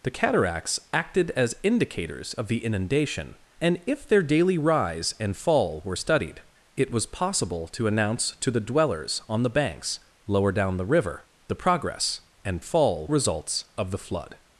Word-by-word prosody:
The - - -2
cataracts - - +1
acted 180 -3 +1
as 120 -2 0
indicators 195 - -1
of - - -6
the 115 +1 -2
inundation, 115 +8 -1 0.2
and 170 +2 +2
if 280 +3 -3
their 205 -2 +6
daily 170 +4 +4
rise 145 - +2
and 100 -4 -3
fall 75 - +2
were 95 -2 -6
studied, 90 - 0 0.4
it 135 - +1
was 115 -3 0
possible 140 - -2
to 110 +6 -2
announce 110 +2 +1
to 135 - 0
the 120 -2 0
dwellers 150 +9 +1
on 110 +1 0
the 125 - +2
banks 145 +3 -1 0.3
lower 100 -1 +3
down 95 -2 0
the 95 - -3
river - - +1 0.2
the - - -2
progress - - +1 0.2
and 90 -3 -4
fall - - +2
results 150 -4 +1
of 95 - -3
the 100 - -4
flood. - - -9
115 Hz, 165 wpm, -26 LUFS, 100-155 Hz, 0.4 s, their